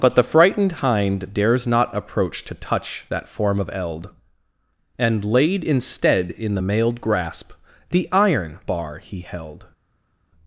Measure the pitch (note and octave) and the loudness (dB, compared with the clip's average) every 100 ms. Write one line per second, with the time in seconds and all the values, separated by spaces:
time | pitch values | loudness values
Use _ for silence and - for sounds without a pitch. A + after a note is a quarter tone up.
0 | B2+ A#2+ A#2 D#3+ F#3 - G3 D#3+ C3+ G#2+ | 4 4 4 6 6 4 -2 0 0 2
1 | G2 G2 G2 G2+ G#2 B2 A#2+ A#2 - G#2 | 2 0 -4 0 2 2 2 0 2 -2
2 | - - F#2 - - E2+ - G#2 - - | -4 -2 -2 -2 -12 -14 -4 -4 -4 -14
3 | - F#2 - - G#2 G2 G2 F#2+ F2 D#2+ | -8 -8 -8 -2 0 0 -2 -4 -6 -6
4 | F2+ _ _ _ _ _ _ _ _ - | -10 _ _ _ _ _ _ _ _ -4
5 | A#2 A2 G#2 B2 D#3 F#3+ E3 C3+ - - | 0 0 2 2 2 0 0 0 0 0
6 | D#3+ G#2 F2+ - G#2+ G2+ F#2 G#2+ A#2 A#2+ | 2 2 0 -4 -2 0 0 2 0 0
7 | A2+ G2 E2+ - - - _ _ _ F3+ | -2 -2 -2 -8 -14 -20 _ _ _ -2
8 | E3+ F#3+ G#3 B2+ E2 D2+ - F2 D#2 D2+ | 2 2 2 0 -2 -8 -4 -4 -4 -10
9 | - F#2 E2+ F2 D#2+ D2+ - _ _ _ | -12 -12 -10 -10 -10 -16 -20 _ _ _
10 | _ _ _ _ | _ _ _ _